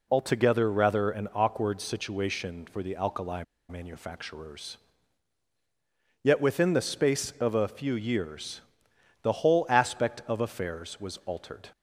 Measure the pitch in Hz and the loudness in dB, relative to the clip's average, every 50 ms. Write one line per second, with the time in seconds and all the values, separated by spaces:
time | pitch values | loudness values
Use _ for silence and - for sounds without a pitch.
0 | _ _ 131 135 - - 135 113 120 120 117 117 113 110 98 104 104 104 104 107 | _ _ 0 0 2 0 2 4 6 4 6 4 2 2 4 4 4 4 4 2
1 | 101 104 - 104 104 101 - 104 107 113 - - 113 104 104 95 - - - 110 | 0 0 -2 -4 -8 -6 0 2 2 2 2 -2 -2 -2 -2 -4 -6 -8 -6 -6
2 | - - 101 98 98 98 - - - 92 85 85 82 - - 104 92 92 98 82 | -6 -6 -4 -2 -2 -2 -2 -4 -6 -8 -10 -10 -14 -10 -8 -8 -6 -6 -4 -2
3 | 95 101 - - 92 87 87 90 85 _ _ _ _ - 90 87 85 87 82 - | -2 -2 -2 -4 -8 -6 -6 -8 -8 _ _ _ _ -14 -12 -12 -10 -12 -14 -12
4 | - 82 82 - - - 76 78 78 78 73 73 - - - _ _ _ _ _ | -12 -12 -12 -12 -14 -14 -12 -12 -14 -14 -14 -14 -14 -16 -16 _ _ _ _ _
5 | _ _ _ _ _ _ _ _ _ _ _ _ _ _ _ _ _ _ _ _ | _ _ _ _ _ _ _ _ _ _ _ _ _ _ _ _ _ _ _ _
6 | _ _ _ _ _ 131 147 - 143 139 - - 175 185 175 135 - - - - | _ _ _ _ _ 4 4 4 4 0 2 4 2 4 4 2 0 0 -2 2
7 | 151 143 139 - - - - - 120 117 107 110 107 98 - - 139 139 127 113 | 2 2 2 0 -4 -8 -4 -2 -2 0 2 2 0 0 -4 -6 -4 -4 -4 -2
8 | 107 117 123 104 87 76 76 73 - - - - _ _ _ _ _ _ _ _ | -2 -2 -2 -2 -2 -4 -8 -12 -12 -12 -14 -14 _ _ _ _ _ _ _ _
9 | _ _ _ _ _ 113 107 - - 156 165 170 165 - 123 123 123 - - - | _ _ _ _ _ -2 -2 4 4 4 4 4 4 6 6 6 6 4 0 0
10 | 120 113 - - - - 117 107 120 110 - - 92 87 82 85 85 - - - | 0 0 0 -6 -6 -6 -2 -2 -2 -4 -2 -6 -6 -4 -6 -8 -10 -14 -12 -10
11 | 101 95 - - _ - 87 85 - - - - - - _ _ | -10 -10 -10 -10 _ -8 -8 -8 -10 -14 -16 -16 -16 -20 _ _